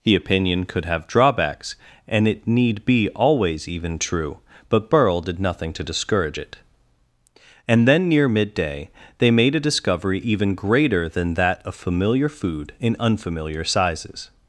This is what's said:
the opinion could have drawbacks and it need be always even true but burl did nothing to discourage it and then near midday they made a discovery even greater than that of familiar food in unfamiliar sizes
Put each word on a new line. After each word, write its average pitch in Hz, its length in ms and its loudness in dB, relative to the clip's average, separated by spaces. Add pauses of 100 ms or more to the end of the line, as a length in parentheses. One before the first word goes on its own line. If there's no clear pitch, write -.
the 107 120 4
opinion 92 500 0
could 85 200 -6
have 82 220 -6
drawbacks 113 680 0 (320)
and 110 200 2
it - 200 -2
need 117 380 0
be 117 240 2
always 104 580 0
even 82 320 -6
true 80 400 -4 (300)
but 110 200 0
burl 104 320 4
did 85 180 -8
nothing 85 340 -4
to - 100 -10
discourage 80 560 -4
it - 200 -14 (1080)
and 117 200 4
then 170 220 4
near 147 180 4
midday 92 600 -2 (300)
they 120 100 4
made 117 240 4
a 160 60 0
discovery 95 640 -2
even 101 340 0
greater 104 520 0
than 87 280 -2
that 90 300 0
of 92 100 -10
familiar 110 540 0
food 80 500 -6
in 117 200 0
unfamiliar 82 640 -2
sizes - 680 -2 (160)